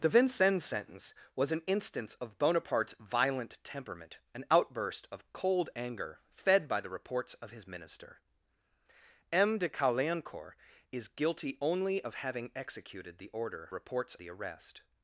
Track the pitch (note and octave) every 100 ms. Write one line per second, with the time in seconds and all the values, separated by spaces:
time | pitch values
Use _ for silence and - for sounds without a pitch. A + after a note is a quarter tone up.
0 | D#3+ A3 C4 - F#3+ F#3+ - A2 G2+ F#2+
1 | - - - - C#3 D#3+ F3 G3+ - C3+
2 | A2 - A#2 - D3+ E3+ - A#2+ A2 -
3 | G#2+ A#2+ C3+ C3+ A#2 - - C#3 B2 E2+
4 | E2 - _ B2 C3+ E3+ - A#2 G2+ -
5 | - G2+ - - F#3+ F#3 D#3+ A#2+ B2 A#2
6 | D#2+ D#2 _ - - F#3+ D3 G#2 G2 F#2
7 | - B2+ - - A2 A#2 F#2+ F2+ E2 -
8 | D2+ - _ _ _ _ _ _ _ -
9 | - _ _ E3+ G#3 A3 F3 - C3+ A#2+
10 | D3+ E3+ - D#2+ D#2+ - - - _ B2+
11 | G#2+ - D3+ D#3+ C#3+ - C#3+ F3+ F#3+ F#3+
12 | A#2 - C3+ B2 B2 C3+ - - - F#2+
13 | F2+ F2 G2 A2+ A2+ E2+ E2 F#2 - B2+
14 | B2 - F2 F#2 G2 E2 - - _ _